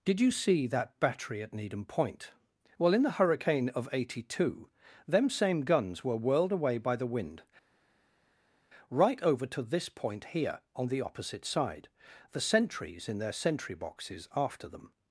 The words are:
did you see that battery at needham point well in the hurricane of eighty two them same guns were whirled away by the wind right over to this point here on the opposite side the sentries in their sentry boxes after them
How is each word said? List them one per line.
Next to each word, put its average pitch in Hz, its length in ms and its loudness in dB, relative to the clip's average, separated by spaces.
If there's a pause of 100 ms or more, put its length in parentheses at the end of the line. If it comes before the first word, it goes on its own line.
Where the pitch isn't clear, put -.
did 190 160 2
you 247 120 6
see 170 340 2
that 120 340 -2
battery 117 440 0
at 107 100 -10
needham 104 320 -6
point - 460 -4 (480)
well 175 160 6
in 247 80 4
the 262 140 0
hurricane 151 580 4
of 127 160 -2
eighty 123 460 -4
two - 320 -2 (360)
them 208 220 4
same 190 320 2
guns 131 460 2
were 120 100 0
whirled 143 380 2
away 139 240 0
by 123 180 0
the 120 160 -4
wind 87 300 -4 (1500)
right 180 320 4
over 131 240 2
to 131 160 -6
this 135 280 -2
point 104 420 -6
here 143 300 -2 (120)
on 127 140 -2
the 131 140 -2
opposite - 420 -8
side 95 460 -4 (420)
the 143 80 -6
sentries 92 720 0
in 104 80 -2
their 107 160 -4
sentry 147 420 -2
boxes 82 580 -12
after - 360 -4
them - 240 -18 (160)